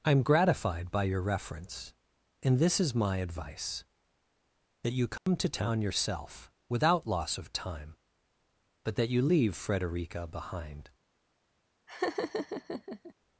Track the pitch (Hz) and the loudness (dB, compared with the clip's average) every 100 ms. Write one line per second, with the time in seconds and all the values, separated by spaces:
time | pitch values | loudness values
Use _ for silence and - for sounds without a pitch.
0 | 156 139 127 151 185 - 101 85 90 101 | 6 4 6 6 6 4 0 -2 -2 0
1 | 98 95 92 95 - 80 90 - - _ | 2 2 0 -2 -4 -12 -10 -12 -14 _
2 | _ _ _ _ 135 127 170 - 165 117 | _ _ _ _ 2 4 4 2 0 2
3 | 101 95 90 82 73 76 - - - _ | 2 0 -2 -6 -10 -10 -8 -10 -14 _
4 | _ _ _ _ _ _ _ _ 117 127 | _ _ _ _ _ _ _ _ -4 0
5 | 120 - - 180 160 - 110 113 104 - | 0 0 0 2 0 0 0 2 0 0
6 | - 87 - - - _ _ 120 156 175 | -2 -4 -6 -16 -20 _ _ 2 2 2
7 | 113 87 78 - 82 - 95 80 76 - | 0 -2 -2 -6 -8 -8 -6 -8 -10 -16
8 | _ _ _ _ _ _ _ _ - 107 | _ _ _ _ _ _ _ _ -6 -2
9 | 120 123 139 175 110 - - 98 90 87 | 2 2 4 4 4 0 -2 -2 0 -4
10 | 85 87 85 - - 90 76 73 - _ | -4 -8 -8 -8 -8 -8 -8 -12 -16 _
11 | _ _ _ _ _ _ _ _ - - | _ _ _ _ _ _ _ _ -20 -4
12 | 349 - 302 - - - - - - 214 | -4 -2 -4 -6 -6 -10 -8 -12 -10 -16
13 | 339 _ _ | -16 _ _